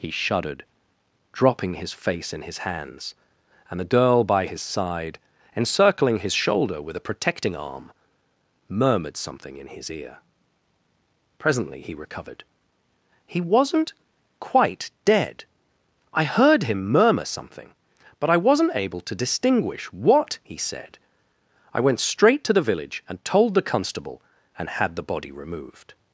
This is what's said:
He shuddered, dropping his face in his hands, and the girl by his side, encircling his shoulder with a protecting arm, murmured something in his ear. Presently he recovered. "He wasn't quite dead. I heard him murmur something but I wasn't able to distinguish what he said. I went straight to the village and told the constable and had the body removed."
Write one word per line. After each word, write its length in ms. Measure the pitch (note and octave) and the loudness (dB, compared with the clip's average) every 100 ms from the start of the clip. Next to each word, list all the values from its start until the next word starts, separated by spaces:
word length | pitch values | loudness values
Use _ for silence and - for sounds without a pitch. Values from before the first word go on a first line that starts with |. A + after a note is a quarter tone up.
He 80 | - | -8
shuddered, 540 | - - G2 D#2 C2+ - _ _ _ _ _ _ | -6 -2 -2 -2 -10 -16 _ _ _ _ _ _
dropping 440 | - B2+ A#2+ F#2 | 4 4 4 -6
his 180 | E2+ E2+ | -6 -10
face 400 | - - F2 - | -6 -4 -4 -8
in 80 | D#2 | -10
his 200 | E2 E2+ | -12 -8
hands, 560 | - E2+ C#2 C2 - - _ _ _ _ _ | -8 -8 -10 -14 -16 -16 _ _ _ _ _
and 80 | F2 | -8
the 140 | F#2 | 0
girl 320 | B2 B2+ B2 | 4 6 4
by 220 | G#2+ G2 | 4 2
his 180 | F2 E2+ | 0 -8
side, 560 | - - F2+ E2+ D#2+ - _ _ _ | -8 -4 -4 -4 -8 -12 _ _ _
encircling 640 | - A#2 - G3 - C3+ G#2+ | -4 -2 4 4 4 0 0
his 160 | F#2+ | -2
shoulder 480 | - - G#3 B2 D#2 | -2 0 0 0 -4
with 120 | D2+ | -8
a 120 | D#2 - | -10 -8
protecting 480 | G#2 - - G#2 | -4 -4 -2 -6
arm, 360 | D#2+ D2 C2+ - _ _ _ _ _ _ _ _ | -6 -10 -12 -16 _ _ _ _ _ _ _ _
murmured 480 | F#2+ C3 G#2+ D2+ - | 0 2 2 -2 -10
something 400 | - C#2 C2+ C#2 | -12 -12 -16 -16
in 120 | C#2 | -16
his 200 | - - | -16 -12
ear. 300 | D#2+ B1+ - _ _ _ _ _ _ _ _ _ _ _ _ | -12 -12 -18 _ _ _ _ _ _ _ _ _ _ _ _
Presently 420 | D#3 B2+ D#2+ C#2 | -2 0 -4 -8
he 140 | - | -12
recovered. 480 | D2+ D2+ - - B1 - _ _ _ _ _ _ _ | -12 -10 -12 -12 -18 -20 _ _ _ _ _ _ _
"He 140 | _ F3 | _ -6
wasn't 540 | E3+ A3 C#4 D#4 D#4+ _ _ _ _ _ | 2 2 4 0 -2 _ _ _ _ _
quite 500 | - C4 A3 F#2 - _ | 2 4 4 0 -14 _
dead. 400 | - G#3+ F2 - - _ _ _ _ _ _ | 2 4 2 -8 -20 _ _ _ _ _ _
I 120 | - | -2
heard 400 | D3+ - C#4 D4+ | 0 4 6 6
him 260 | A#2 G2 F#2+ | 2 -2 2
murmur 320 | C#3+ A3+ C3 | 4 6 4
something 480 | D2 - - - - _ _ _ - _ | -2 -10 -12 -18 -20 _ _ _ -20 _
but 100 | D3 | 2
I 60 | |
wasn't 400 | E3+ G3+ C#4+ E4 | 4 6 4 2
able 240 | G#2 G2 F2 | 0 -4 -6
to 240 | - F#2+ | -8 -6
distinguish 680 | B2 - B3+ B3+ A2 - - | -4 0 2 2 0 -6 -12
what 460 | F2 C3+ C#4+ - - | 0 4 4 2 -10
he 140 | _ E2 | _ -10
said. 420 | - C2 - - _ _ _ _ _ _ _ | -8 -8 -14 -20 _ _ _ _ _ _ _
I 60 | - | 0
went 220 | C3+ A#2+ | 2 2
straight 420 | - - G#3+ C#4+ | -4 4 4 6
to 100 | - | 2
the 140 | G3 A#2+ | 2 2
village 340 | F2 C#2+ - - | -2 -4 -12 -10
and 160 | F#2 | -10
told 320 | - F#3+ A#3 | 0 2 4
the 60 | F3+ | 2
constable 600 | - A2+ F#2 - C#2 B1 _ _ _ - | 0 -4 -4 -8 -10 -14 _ _ _ -10
and 120 | D#2+ | -8
had 260 | - G2 E2+ | -2 -2 -2
the 120 | - | -6
body 220 | E2 C#2+ | -6 -6
removed." 640 | C#2 D2 E2+ C#2 - - _ _ | -14 -12 -12 -12 -20 -20 _ _